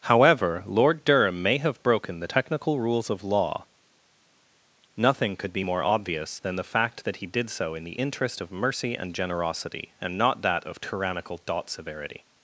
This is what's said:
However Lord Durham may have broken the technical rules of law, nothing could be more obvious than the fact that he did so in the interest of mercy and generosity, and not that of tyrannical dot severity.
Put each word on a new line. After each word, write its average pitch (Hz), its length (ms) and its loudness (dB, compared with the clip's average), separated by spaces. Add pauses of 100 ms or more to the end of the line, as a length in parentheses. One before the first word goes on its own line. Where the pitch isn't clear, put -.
However 117 600 6
Lord 127 400 2
Durham 101 380 4
may 107 160 2
have 143 240 -4
broken 104 360 0
the 82 80 -6
technical 147 540 0
rules 117 300 0
of 104 160 -4
law, 98 400 0 (1300)
nothing 110 400 2
could 92 180 -6
be 95 100 -2
more 90 220 0
obvious 90 560 0
than 92 160 -4
the 92 80 -4
fact 117 400 -2
that 101 140 -4
he 95 100 -10
did 117 240 -2
so 80 240 -4
in 80 80 -8
the 85 140 -10
interest 131 460 -4
of 87 100 -8
mercy 120 440 -2
and 90 180 -8
generosity, 87 880 -4
and 90 160 -4
not 117 260 2
that 87 220 0
of - 140 -10
tyrannical 92 680 -6
dot 85 240 -4
severity. 76 560 -10 (180)